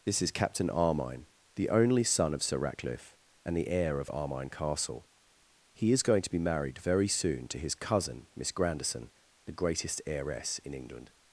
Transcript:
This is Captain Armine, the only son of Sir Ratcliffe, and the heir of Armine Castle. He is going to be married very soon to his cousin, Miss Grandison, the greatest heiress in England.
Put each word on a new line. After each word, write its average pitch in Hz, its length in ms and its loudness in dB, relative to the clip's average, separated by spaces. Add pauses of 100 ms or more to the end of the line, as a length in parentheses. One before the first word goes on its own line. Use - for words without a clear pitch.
This 101 200 0
is 85 80 0
Captain - 360 0
Armine, 76 600 0 (260)
the - 160 -2
only 120 340 6
son 80 300 2
of 71 80 -2
Sir - 160 -2
Ratcliffe, 65 580 -4 (300)
and 85 100 -2
the 82 120 0
heir 80 320 0
of 69 120 -6
Armine 67 400 -4
Castle. 73 600 -4 (640)
He 110 180 2
is 131 120 4
going 104 200 6
to - 80 -6
be 87 80 0
married 78 400 0
very 98 300 2
soon 65 400 -2
to - 100 -8
his 80 160 -4
cousin, 87 520 -2 (100)
Miss - 160 -6
Grandison, 69 580 -2 (340)
the 87 60 -10
greatest 85 560 -2
heiress 71 520 -4
in 69 140 -10
England. 62 380 -12 (220)